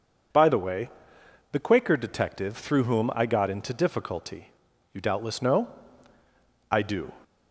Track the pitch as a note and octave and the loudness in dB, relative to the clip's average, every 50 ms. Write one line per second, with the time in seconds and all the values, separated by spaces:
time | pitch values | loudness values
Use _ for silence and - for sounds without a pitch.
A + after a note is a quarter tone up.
0 | _ _ _ _ _ _ - C#3+ D#3 D#3+ C3+ G#2 F2+ F#2 F#2 F#2+ A#2+ A#2 - - | _ _ _ _ _ _ 4 6 6 6 6 2 0 -2 -4 -4 -6 -8 -12 -20
1 | - - - - - - - _ _ _ - C#3 - - A3+ B3 - - E3 C3 | -20 -20 -20 -20 -20 -20 -20 _ _ _ -8 -6 2 4 4 4 6 2 0 0
2 | A#2 G#2 - - G#2 E2 - - G2 G2 G#2+ - - - D3 C#3 B2 A#2+ A#2+ A2 | 0 -6 -2 -2 -2 -2 -2 -6 -6 -6 -6 -8 -4 0 2 2 2 2 2 0
3 | A2 B2+ - - A#2 A2+ A2+ G#2+ G2+ F#2+ G2 G2+ - - B2 A2+ F3 F3 - A2 | 0 0 -2 -4 -2 -2 0 0 0 0 -2 -6 -6 -8 -4 -2 -2 -2 -2 -6
4 | - - F#2 E2 - - F2+ E2+ - - _ _ _ _ _ _ _ _ _ G2 | -8 -6 -10 -10 -10 -12 -16 -16 -18 -20 _ _ _ _ _ _ _ _ _ -6
5 | F#2 G#2+ G2 G2+ A2+ A2+ - - A#2+ B2 C#3+ G3 A#3+ - - - - - - - | -4 -2 -2 -2 -4 -8 -8 -4 0 2 2 2 0 -4 -12 -20 -20 -20 -20 -20
6 | - - _ _ _ _ _ _ _ _ _ _ _ _ G#2+ A2 G#2 G2+ G#2 F#2 | -20 -20 _ _ _ _ _ _ _ _ _ _ _ _ 0 0 0 0 -4 -4
7 | C#2+ B1+ - - - _ _ _ _ _ | -4 -8 -14 -20 -20 _ _ _ _ _